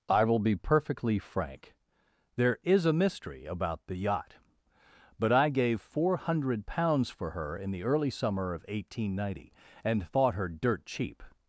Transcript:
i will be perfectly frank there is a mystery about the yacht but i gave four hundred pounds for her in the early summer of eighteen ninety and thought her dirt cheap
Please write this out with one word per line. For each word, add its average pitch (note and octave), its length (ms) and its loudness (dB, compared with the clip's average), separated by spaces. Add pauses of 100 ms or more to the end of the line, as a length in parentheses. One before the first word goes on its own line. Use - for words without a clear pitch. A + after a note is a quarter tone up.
i G2+ 140 6
will A2+ 160 4
be G#2+ 160 4
perfectly B2 640 0
frank - 560 -6 (600)
there B2 280 2
is F3+ 220 2
a D#3+ 80 4
mystery D3+ 520 -2
about E2 420 -4
the F#2+ 80 -6
yacht G2 400 -2 (840)
but A2 120 2
i C#3 180 6
gave B2 300 2
four F3 380 -2
hundred C3 500 -2
pounds D#3 440 0
for E2 220 -8
her D#2+ 260 -6
in G2 140 -6
the F2+ 120 -4
early C#3+ 260 0
summer F#2+ 440 -2
of E2 160 -8
eighteen G#2 440 -4
ninety G2 380 -6 (320)
and G#2+ 240 0
thought C3 280 2
her F#2+ 120 -2
dirt F#2 380 -2
cheap - 360 -8 (260)